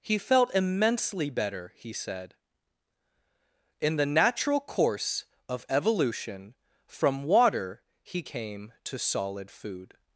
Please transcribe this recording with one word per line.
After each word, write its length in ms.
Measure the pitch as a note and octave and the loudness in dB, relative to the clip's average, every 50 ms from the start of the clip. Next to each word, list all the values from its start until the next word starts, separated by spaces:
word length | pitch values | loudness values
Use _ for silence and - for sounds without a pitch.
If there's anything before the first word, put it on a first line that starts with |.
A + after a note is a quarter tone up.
He 160 | _ - G#3+ | _ 0 -2
felt 360 | G3+ - - C4 C4 B3 B3 - | -2 2 4 6 6 6 6 4
immensely 720 | G3 F#3+ F#3 F#3 G3 G#3+ A3+ A#3+ A#3 - - - F#3 D3+ C#3+ | 2 2 2 2 2 2 2 2 0 -4 -4 -2 -2 -4 -2
better, 440 | B2 A#2+ G#2+ G2+ G2 F#2 F2 F#2 _ | 0 -2 -2 -2 -4 -6 -10 -12 _
he 180 | _ - A#2 A2 | _ -10 -8 -8
said. 400 | - - A2 F#2+ F#2 F#2 F#2 _ _ _ _ _ _ _ _ _ _ _ _ _ _ _ _ _ _ _ _ _ _ _ _ _ _ _ _ _ _ | -6 -6 -6 -6 -8 -8 -12 _ _ _ _ _ _ _ _ _ _ _ _ _ _ _ _ _ _ _ _ _ _ _ _ _ _ _ _ _ _
In 160 | D3+ D#3 D#3+ | -2 0 2
the 100 | D3 C#3+ | 2 0
natural 540 | C#3+ D3 D#3 F3+ A#3+ B3 - - C#4+ C#4+ C#4+ | 4 4 4 4 4 2 0 0 0 0 0
course 680 | - - - - D#3+ A#2+ G#2+ - - - - - - _ _ _ _ | -2 -2 0 2 2 2 2 -2 -6 -6 -6 -6 -10 _ _ _ _
of 180 | - B2+ B2 - - | -6 -6 -6 -4 0
evolution 840 | C3+ C#3+ D#3 G#3+ A3+ G3 C3 B2 A2 - - A#2 G2+ F#2+ F#2+ G#2 B2 _ _ _ _ _ _ | 0 2 2 2 2 2 2 0 0 -4 -8 -8 -10 -10 -12 -16 -18 _ _ _ _ _ _
from 360 | _ - - E3 C#3+ C3+ C#3 C#3 | _ -4 0 2 2 2 0 0
water 600 | C#3+ F#3 A3+ B3 A3 C#3 A2 F#2+ F#2 G#2 _ _ _ _ _ | 4 4 6 6 6 4 0 -6 -6 -10 _ _ _ _ _
he 220 | _ - - F3+ | _ -6 -6 -6
came 520 | D3+ - - B2 A2+ G#2+ G#2 G2+ G#2 A2 _ _ _ | -6 -6 -8 -8 -6 -6 -8 -10 -12 -14 _ _ _
to 140 | - - B2 | -10 -8 -6
solid 520 | - - - A#2+ G2 G2 G2 G2 G2 - | -4 -2 -2 -2 -2 -2 -4 -6 -10 -12
food. 440 | - - - G#2+ F#2+ F#2 F#2 - - _ _ _ _ | -14 -10 -8 -8 -8 -8 -10 -14 -18 _ _ _ _